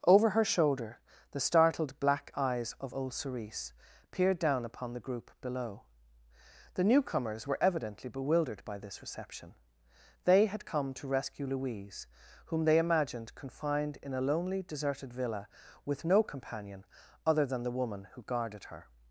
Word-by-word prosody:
Over 205 +4 +9
her 225 +3 +5
shoulder 135 - +2 0.3
the 140 - -5
startled 160 -2 +4
black 140 0 +2
eyes 125 -4 -1
of 135 -2 -7
old 130 -1 -4
Cerise 110 - -5 0.4
peered 185 -1 +3
down 140 -8 +2
upon 120 +1 -7
the 125 - -6
group 125 -3 -7
below. 125 - -6 0.9
The 180 - +2
newcomers 135 - +2
were 140 - 0
evidently 125 - +1
bewildered 135 -3 0
by 100 -2 -7
this 100 -1 -10
reception. - - -10 0.7
They 190 +4 +8
had 210 +1 -6
come 135 -4 -2
to 135 +1 -8
rescue 135 +1 -1
Louise, 125 - -5 0.4
whom 160 -1 -1
they 155 0 +7
imagined 155 -9 +1
confined 145 +2 -3
in 140 - -7
a 130 - -1
lonely 175 +8 0
deserted 140 -6 -4
villa 115 -5 -4 0.4
with 145 +1 -3
no 190 +6 +7
companion 105 - -9 0.4
other 155 -2 +4
than 130 -2 -3
the 125 0 -3
woman 105 -7 -3
who 125 - -13
guarded 115 -3 -4
her. - - -14
135 Hz, 155 wpm, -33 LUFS, 120-160 Hz, 0.9 s, Over